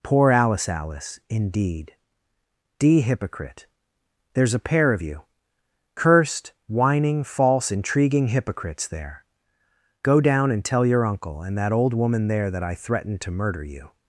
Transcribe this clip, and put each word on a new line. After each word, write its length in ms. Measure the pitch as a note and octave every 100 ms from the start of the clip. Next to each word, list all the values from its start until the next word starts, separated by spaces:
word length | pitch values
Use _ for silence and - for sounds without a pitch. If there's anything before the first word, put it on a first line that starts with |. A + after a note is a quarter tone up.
"Poor 280 | - C#3 C#3
Alice 360 | B2 A#2 G2+ -
Alice, 520 | E2 D#2 D2 - - _
indeed! 640 | A2 G2+ G2+ G2 D#2+ D2+ _ _ _ _ _ _ _ _ _
D 220 | D3 D#3+
hypocrite! 680 | A#2+ A#2+ F#2+ - C2+ - - _ _ _ _ _ _
There's 220 | B2+ B2+
a 40 | A#2
pair 340 | - D#3+ D3
of 100 | G2+
you; 220 | D#2+ D2 _ _ _ _ _ _ _
cursed, 580 | - E3 E3+ D3+ - - _ -
whining, 560 | A2 C3 D3 D3+ D3+
false, 480 | C#3 - C3 C3 -
intriguing 580 | G2+ - C#3 C#3+ C#3+ C3
hypocrites. 580 | B2 A2+ - F2 D2+ -
There; 380 | D#2+ C#2+ C#2+ _ _ _ _ _ _ _ _
go 200 | C3+ D3
down 300 | C#3+ C3+ C#3
and 120 | G#2+
tell 220 | - B2
your 200 | B2 A#2+
uncle 360 | A2+ G2+ E2 D2+
and 160 | F#2 G2+
that 160 | G#2
old 200 | A2+ B2+
woman 340 | A#2 A#2 A#2 G#2+
there 220 | G#2+ G2+
that 140 | F#2
I 120 | F2
threatened 440 | F2+ - A#2 - G2+
to 100 | -
murder 320 | F2 G#2 D#2+
you. 280 | D2 C#2+ - _